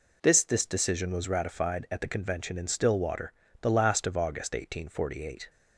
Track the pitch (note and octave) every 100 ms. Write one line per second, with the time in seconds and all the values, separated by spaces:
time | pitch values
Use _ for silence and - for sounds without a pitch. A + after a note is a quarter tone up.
0 | _ _ D3 E3+ - A#2 - F#2 - F2+
1 | F#2 F2+ F2+ F#2 F2 - E2+ F2+ - F#2
2 | - G#2+ F#2+ F2+ - F2+ F2 - A#2+ G2+
3 | E2 - - _ _ - A#2 A2+ A2 G2+
4 | G#2+ F2 E2 C#2+ - - - E2 D#2+ -
5 | D2+ - D2+ C2 - _ _